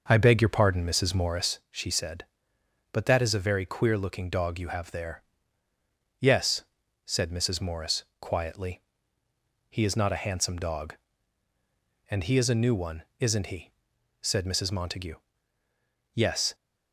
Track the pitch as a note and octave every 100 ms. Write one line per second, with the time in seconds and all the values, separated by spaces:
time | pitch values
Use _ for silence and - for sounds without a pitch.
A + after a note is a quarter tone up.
0 | - A2+ A#2+ A#2 A2 - G2+ F2+ E2+ -
1 | F#2 F#2 F2 F2 - - _ - F2 -
2 | D#2+ E2 - _ _ _ _ _ _ A2
3 | G#2 B2+ A#2+ G#2 G2 G2+ F#2 - A#2+ G#2+
4 | F#2+ - F2+ F#2 F2 F2 E2+ F2 E2+ F2
5 | E2 E2 _ _ _ _ _ _ _ _
6 | _ _ C3 A2 - - _ _ _ _
7 | - - F2 F2 - F2+ F#2 E2 D#2+ -
8 | - _ - F2+ E2 - F#2 F2+ _ _
9 | _ _ _ _ _ _ _ - G#2 A2
10 | G2+ F#2 G#2+ F#2 - F2+ F2 D#2 D#2 -
11 | _ _ _ _ _ _ _ _ _ _
12 | _ G2+ E2+ C3 A#2+ A2+ B2 G#2+ E2+ D#2+
13 | - _ B2 G#2+ F2+ F2 - _ _ _
14 | _ _ - G#2+ F#2 F#2 F#2+ G2 F2 F#2+
15 | F2 D#2 _ _ _ _ _ _ _ _
16 | _ - G2+ - - - _ _ _